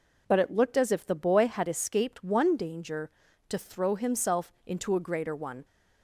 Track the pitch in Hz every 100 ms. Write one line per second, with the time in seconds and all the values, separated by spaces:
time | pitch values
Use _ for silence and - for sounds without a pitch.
0 | _ _ _ 190 - 190 247 269 254 190
1 | - 165 175 196 233 214 170 165 - 214
2 | 254 - 180 214 339 302 165 165 165 156
3 | 156 _ _ _ _ 196 - - 185 202
4 | 247 240 - 175 170 _ - 180 - 185
5 | 165 165 160 151 147 123 - _ _ _